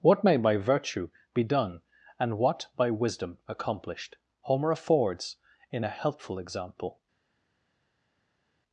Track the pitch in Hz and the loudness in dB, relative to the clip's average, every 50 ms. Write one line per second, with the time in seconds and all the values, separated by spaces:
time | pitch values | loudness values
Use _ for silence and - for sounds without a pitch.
0 | - 156 196 190 - 196 160 123 110 113 107 101 95 107 135 143 - - - 101 | 8 6 6 6 6 4 4 6 6 4 4 4 2 2 2 2 0 -4 -6 -6
1 | 90 82 _ _ _ _ _ 123 117 107 143 139 117 95 87 85 _ _ _ _ | -6 -6 _ _ _ _ _ 0 2 2 2 0 0 -2 -6 -12 _ _ _ _
2 | _ - - _ 127 117 110 104 120 139 170 - - - _ - 123 120 113 107 | _ -20 -4 _ -2 -2 0 2 0 0 0 -2 -12 -14 _ 0 0 0 2 0
3 | 120 113 - - 95 87 87 _ _ - 107 - - 120 110 92 - - 85 - | 0 -2 -2 -4 -8 -10 -10 _ _ -14 -12 -6 -4 -6 -6 -6 -6 -10 -10 -10
4 | - - - _ _ _ _ _ _ - 131 135 147 160 160 - - - 165 147 | -12 -16 -18 _ _ _ _ _ _ -2 -2 0 0 -2 -2 -4 2 2 2 2
5 | 117 98 90 90 - - - _ _ _ _ _ - _ - 120 107 104 - - | 2 0 -2 -4 -10 -14 -14 _ _ _ _ _ -16 _ -6 -6 -6 -6 -6 -4
6 | - 151 139 - - - 98 95 90 90 - 98 90 90 - - 92 90 - _ | -6 -6 -6 -6 -10 -10 -8 -8 -8 -8 -8 -8 -8 -8 -10 -10 -10 -10 -10 _
7 | _ _ _ _ _ _ _ _ _ _ _ _ _ _ _ _ _ _ _ _ | _ _ _ _ _ _ _ _ _ _ _ _ _ _ _ _ _ _ _ _
8 | _ _ _ _ _ _ _ _ _ _ _ _ _ _ | _ _ _ _ _ _ _ _ _ _ _ _ _ _